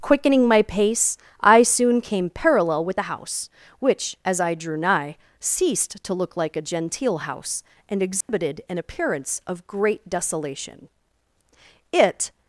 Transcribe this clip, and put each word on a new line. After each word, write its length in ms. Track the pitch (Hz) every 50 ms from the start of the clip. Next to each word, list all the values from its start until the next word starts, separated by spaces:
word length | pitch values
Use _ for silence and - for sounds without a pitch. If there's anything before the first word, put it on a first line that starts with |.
Quickening 460 | - - 285 277 - 285 277 262 247
my 160 | 233 226 214 214
pace, 540 | - 175 196 208 214 233 - - - - _ _ - _ _
I 220 | - 202 220 233 240
soon 380 | - - - 247 240 240 240
came 280 | 226 - 214 190 180 175
parallel 540 | _ - - 330 294 214 170 165 156 151 -
with 140 | 185 185
the 140 | - 185 170
house, 420 | 156 - - - - - - - _ _ - - _ _
which, 360 | - 269 202 - - - - _ _
as 160 | 190 190 175
I 140 | 180 170 170
drew 220 | 160 160 165 156
nigh, 400 | 156 160 185 196 156 143 147 165 _ _ _ _ _
ceased 640 | - - - - 370 349 214 - - - - 202
to 120 | - - 190
look 220 | 180 180 - -
like 180 | 175 160 156 -
a 60 | 156
genteel 580 | 151 - 175 165 165 165 - - 269 247 185 151
house, 440 | 180 147 135 - 156 - - - _ _ _ _ _ _
and 140 | 208 196
exhibited 580 | 190 190 190 196 - - 226 180 170 143 - - - -
an 100 | 180
appearance 640 | 170 160 - - - 339 285 185 139 135 - - - _
of 200 | - 180 175 _
great 420 | - - 202 208 214 214 - _ 170
desolation. 800 | 190 175 175 - - 160 156 143 135 - - - - - - - _ _ _ _ _ _ _ _ _ _ _ _ _ _ _ - _ _ _ _ -
It 380 | - 214 180 - - - - _ _ _